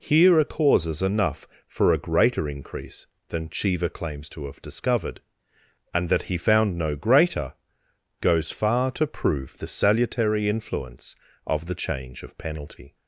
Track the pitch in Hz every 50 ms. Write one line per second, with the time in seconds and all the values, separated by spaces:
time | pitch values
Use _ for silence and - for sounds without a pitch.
0 | - - 147 160 170 185 175 160 147 - - - 156 143 123 95 82 82 78 78
1 | 92 95 101 110 98 78 71 - - _ _ _ _ _ - - 104 90 82 78
2 | - 82 82 85 107 127 123 - 80 73 71 71 67 - - 71 67 - - -
3 | - _ _ _ _ _ - 82 80 78 - - - 98 92 85 87 82 _ -
4 | 85 78 73 71 71 - - 80 71 69 67 - - 71 - - - 127 123 78
5 | 80 76 - - _ _ _ _ _ _ _ _ _ _ _ _ _ _ - 87
6 | 90 82 92 85 - - 92 82 - - 107 110 110 104 90 85 82 78 76 73
7 | - 107 127 143 175 175 - - 69 69 - _ _ _ _ _ _ _ _ _
8 | _ _ _ _ - 92 85 82 78 - - - 110 107 117 123 127 131 - -
9 | 156 - - - - 104 78 69 67 - - - 80 - - - - 101 110 113
10 | 120 117 - - 113 107 107 107 104 104 104 113 - - - 76 65 62 62 -
11 | - - - _ _ _ _ _ _ - 73 78 82 85 90 - - - 76 65
12 | 65 64 64 - - 69 _ - - 80 78 78 73 73 - - 67 65 _ _
13 | _